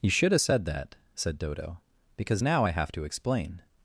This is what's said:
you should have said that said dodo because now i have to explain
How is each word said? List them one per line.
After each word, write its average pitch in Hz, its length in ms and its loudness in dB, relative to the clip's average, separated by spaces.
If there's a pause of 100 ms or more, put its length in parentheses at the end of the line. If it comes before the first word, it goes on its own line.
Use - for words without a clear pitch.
you 101 80 4
should 180 220 4
have 180 100 4
said 120 260 2
that 76 300 -6 (200)
said 78 220 -4
dodo 80 440 -6 (360)
because 107 240 0
now 139 240 2
i 104 100 4
have 80 220 -2
to 78 120 -6
explain 87 560 -4 (220)